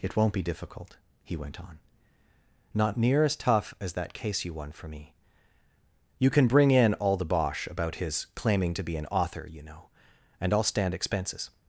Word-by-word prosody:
"It - - -5
won't 110 -1 +3
be 95 - -1
difficult," 85 -2 -9 0.3
he - - -7
went 75 -1 -10
on; 85 -3 -16 0.9
"not 110 0 +1
near 130 +6 +4
as 145 - +1
tough 110 -4 +1
as 90 -3 -5
that 90 -2 -6
case 105 -4 -3
you 85 - -7
won 75 -1 -9
for 80 - -15
me. 75 0 -14 1.0
You 130 +1 +5
can 140 -3 +5
bring 140 +2 +6
in 120 -5 +6
all 100 -2 +1
the 90 -3 -5
bosh - - 0
about 85 -2 -4
his 80 -3 -3
claiming 95 -5 0
to - - -4
be 85 - -5
an 75 -1 -5
author, - - -2
you 80 -2 -15
know. 80 0 -18 0.5
And 95 +3 0
I'll 105 +1 +3
stand 95 -3 0
expenses." 95 +1 -3
95 Hz, 195 wpm, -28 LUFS, 80-110 Hz, 1.0 s, bring